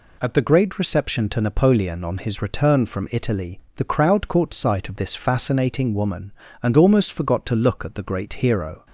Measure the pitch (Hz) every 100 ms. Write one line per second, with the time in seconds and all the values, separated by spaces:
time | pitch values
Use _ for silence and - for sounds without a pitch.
0 | _ - 123 139 117 160 196 - 180 151
1 | - - 104 - 107 - 135 120 92 85
2 | 85 90 113 101 104 - 147 143 113 101
3 | 95 120 - 101 90 92 - - 123 -
4 | 156 202 - 175 160 - 120 98 - 98
5 | 95 - - 127 - 135 131 - 127 101
6 | 104 90 98 - - - 120 123 185 208
7 | 190 - 135 120 - 113 123 - 120 -
8 | 98 95 104 - 127 104 78 - _